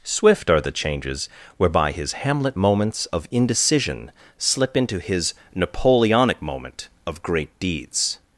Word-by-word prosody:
Swift 215 Hz, -3 st, +3 dB
are -, -, +5 dB
the -, -, -5 dB
changes 70 Hz, -2 st, -4 dB, 0.3 s
whereby -, -, +2 dB
his -, -, -5 dB
Hamlet 135 Hz, -2 st, -2 dB
moments 100 Hz, +3 st, +1 dB
of 85 Hz, -3 st, -6 dB
indecision 125 Hz, +2 st, +1 dB, 0.3 s
slip 130 Hz, +1 st, +1 dB
into 120 Hz, -8 st, 0 dB
his 90 Hz, -2 st, -2 dB, 0.2 s
Napoleonic 120 Hz, -1 st, +3 dB
moment 65 Hz, -4 st, -10 dB, 0.2 s
of 85 Hz, 0 st, -9 dB
great 80 Hz, -6 st, -4 dB
deeds. 90 Hz, -5 st, -2 dB
105 Hz, 130 wpm, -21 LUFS, 80-130 Hz, 0.3 s, are